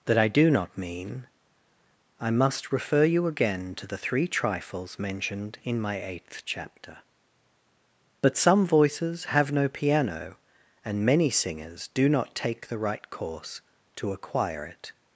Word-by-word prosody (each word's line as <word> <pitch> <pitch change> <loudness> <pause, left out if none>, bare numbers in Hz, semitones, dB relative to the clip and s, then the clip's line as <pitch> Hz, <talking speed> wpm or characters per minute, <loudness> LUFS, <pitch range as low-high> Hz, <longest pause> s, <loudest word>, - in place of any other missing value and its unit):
That 115 - +3
I 110 -1 +6
do 150 +9 +6
not 105 - +1
mean: 95 +7 -8 0.9
I 115 0 -2
must 135 +4 +1
refer 145 +2 +3
you 170 +2 +3
again 95 - -1
to - - -9
the - - -7
three 140 +7 0
trifles 90 - -3
mentioned 100 +2 -5
in 120 -1 -2
my 105 -3 -3
eighth 90 -2 -10
chapter. - - -9 1.2
"But 135 -1 +4
some 190 +3 +6
voices 165 +1 +3
have 145 -1 +3
no 140 -1 +2
piano, 145 - -1 0.5
and 105 0 -3
many 145 +5 +5
singers 80 -6 -2
do 135 +2 +4
not 145 -5 +1
take 115 0 -4
the 115 - -6
right 105 -1 -4
course 80 - -9 0.4
to - - -4
acquire - - -4
it." - - -14
120 Hz, 145 wpm, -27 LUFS, 100-145 Hz, 1.2 s, I